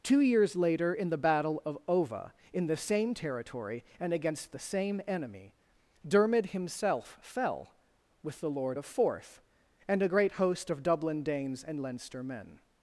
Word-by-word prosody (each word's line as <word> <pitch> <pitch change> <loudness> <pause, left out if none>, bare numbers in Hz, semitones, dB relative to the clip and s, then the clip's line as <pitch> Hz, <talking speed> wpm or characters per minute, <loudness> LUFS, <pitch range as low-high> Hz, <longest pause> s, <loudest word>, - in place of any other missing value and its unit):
Two 270 +2 +6
years 230 -9 +6
later, 170 0 +3
in 185 -2 -2
the 165 - 0
battle 155 0 +2
of 150 -1 -5
Ova, 175 -8 0 0.2
in 180 - 0
the 160 -1 0
same 215 +7 +1
territory, 125 - -6 0.2
and 175 -1 -2
against 160 -1 -2
the - - -11
same 200 0 -2
enemy, 120 - -6 0.5
Dermid 215 +1 +6
himself 180 -4 -2
fell, - - -4 0.5
with 155 -3 -9
the 160 - -1
lord 135 -1 -3
of 145 - -7
Forth, - - -1 0.5
and 195 0 +2
a 195 - +4
great 200 +1 +4
host 185 -1 +1
of 155 -5 -3
Dublin 160 -3 +1
Danes 135 -3 -3
and 155 -2 -6
Leinster 130 -1 -8
men. 125 -7 -11
165 Hz, 165 wpm, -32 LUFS, 140-190 Hz, 0.5 s, Two